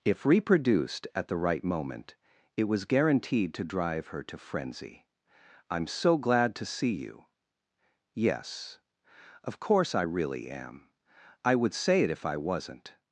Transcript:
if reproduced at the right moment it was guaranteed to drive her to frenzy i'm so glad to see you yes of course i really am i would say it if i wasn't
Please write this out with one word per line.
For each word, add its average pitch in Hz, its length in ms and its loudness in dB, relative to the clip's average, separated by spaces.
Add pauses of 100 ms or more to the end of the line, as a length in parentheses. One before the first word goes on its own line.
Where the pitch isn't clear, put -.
if 101 220 0
reproduced 135 880 4
at - 140 -4
the 98 80 -4
right 85 280 0
moment 71 520 -4 (420)
it 110 60 2
was 104 220 0
guaranteed 127 680 2
to 104 100 -6
drive 85 440 -4
her 73 160 -8
to - 140 -14
frenzy 64 720 -10 (640)
i'm 85 160 -2
so 170 300 2
glad 120 400 2
to 107 100 -8
see - 280 -2
you 57 320 -12 (880)
yes - 640 -2 (680)
of - 160 -10
course 196 340 2
i 95 80 2
really 76 500 -2
am 64 400 -14 (540)
i 127 120 4
would 120 180 2
say 185 300 2
it 85 60 2
if 78 140 -6
i 76 140 -2
wasn't 73 560 -6 (180)